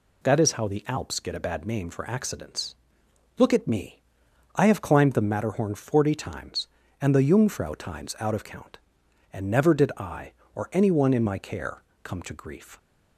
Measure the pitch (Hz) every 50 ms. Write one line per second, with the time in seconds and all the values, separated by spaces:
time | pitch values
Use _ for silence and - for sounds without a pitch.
0 | _ _ _ _ _ 135 139 151 160 143 - - 113 104 98 98 - - 127 113
1 | - _ - - - 90 80 - - 87 85 80 82 104 117 110 87 85 - -
2 | 78 71 - 131 - - - - 69 71 - - - - - _ _ _ _ _
3 | _ _ _ _ _ _ _ - 254 254 254 226 - - 117 98 - - - _
4 | _ _ _ _ _ _ _ _ _ _ _ - 175 214 214 - - - 151 143
5 | 143 139 123 127 107 104 107 104 107 110 101 - 113 101 104 - - - - 151
6 | 147 151 151 151 - 87 - - - - - - - _ _ _ _ _ _ _
7 | 139 139 135 135 135 139 180 214 214 202 - - 90 76 76 _ - 98 80 76
8 | 71 - - - 110 110 107 101 - - - - - - - - _ _ _ _
9 | _ _ _ _ _ _ - 95 95 98 107 131 143 170 160 139 143 - - -
10 | 101 87 80 76 71 - _ _ _ _ _ 104 104 - - 180 208 196 175 147
11 | 139 131 131 117 113 104 98 92 - - - 92 67 - - - _ _ _ _
12 | _ - 95 87 78 - - - - 78 71 71 - - - _ _ _ _ _
13 | _ _ _